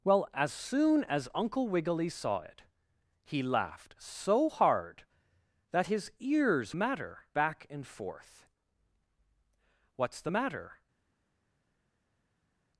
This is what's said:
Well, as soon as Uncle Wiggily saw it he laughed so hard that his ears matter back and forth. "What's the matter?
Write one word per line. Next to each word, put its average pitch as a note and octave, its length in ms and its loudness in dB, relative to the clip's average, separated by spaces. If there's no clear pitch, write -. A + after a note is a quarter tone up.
Well, G3 300 4
as C#3+ 180 0
soon D4+ 520 2
as C#3+ 320 -2
Uncle A#3 320 -2
Wiggily E3+ 420 0
saw G#2 300 -2
it - 240 -14
he C#3+ 200 -4
laughed A2+ 560 -2
so B3+ 500 0
hard A2 540 2
that F3+ 180 0
his G3+ 320 -4
ears B3 560 0
matter E3+ 560 -4
back D#3 380 -2
and C#3+ 160 -10
forth. - 600 -12
"What's - 260 -2
the D#3+ 120 -6
matter? F3+ 520 -4